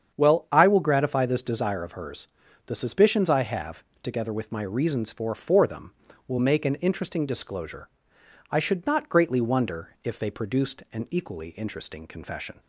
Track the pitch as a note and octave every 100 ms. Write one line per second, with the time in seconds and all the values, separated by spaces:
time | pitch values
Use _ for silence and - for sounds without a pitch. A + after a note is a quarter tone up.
0 | _ - D3 E3 - C#3+ F#3+ G3+ D3+ C#3
1 | C#3+ C3+ B2+ B2 - A2+ G#2+ G2 E2+ -
2 | D#2 D2 - _ _ _ - A#2+ B2 -
3 | G#3 A3 F3 C#3 A2 G#2+ D#2+ D#2+ _ _
4 | - A#2 A2+ G#2+ - A2 G2+ A2 D#3+ C3+
5 | A2 - A2+ A2 - F#3+ D3 - - _
6 | _ - - B2+ B2+ D3+ C#3 C#3+ F3+ -
7 | - E3+ C#3 A#2+ - F#2+ D#2 C#2 - _
8 | _ _ _ - _ D3+ - F#3 C#4+ D4+
9 | - E3+ E3+ B2 A#2 C3 A2 E2 - _
10 | A#2+ - G#2+ - G#2+ C3 C3+ - - A2+
11 | - F3+ F3+ F2 E2 F2+ G#2+ E2 - D#2+
12 | D#2+ E2 D#2 E2 - -